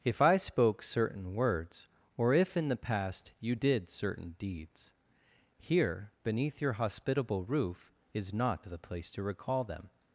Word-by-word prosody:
If 120 Hz, -3 st, 0 dB
I 175 Hz, +4 st, +10 dB
spoke 120 Hz, -, +3 dB
certain 100 Hz, -5 st, -1 dB
words, 90 Hz, -8 st, 0 dB, 0.3 s
or 120 Hz, +2 st, +4 dB
if 185 Hz, +3 st, +5 dB
in 160 Hz, -4 st, +1 dB
the 125 Hz, -, +2 dB
past 100 Hz, -6 st, -3 dB
you 120 Hz, +2 st, -1 dB
did 120 Hz, -7 st, +2 dB
certain 85 Hz, 0 st, -4 dB
deeds, 90 Hz, -6 st, -9 dB, 0.7 s
here 110 Hz, -, +1 dB
beneath 130 Hz, +6 st, -1 dB
your 140 Hz, -3 st, +2 dB
hospitable 115 Hz, -1 st, -1 dB
roof 120 Hz, -, -2 dB, 0.2 s
is 100 Hz, -2 st, -4 dB
not 120 Hz, +1 st, 0 dB
the 90 Hz, -5 st, -11 dB
place 85 Hz, 0 st, -9 dB
to 100 Hz, -, -6 dB
recall 130 Hz, +6 st, -1 dB
them." 110 Hz, -, -11 dB
110 Hz, 155 wpm, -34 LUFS, 95-130 Hz, 0.7 s, I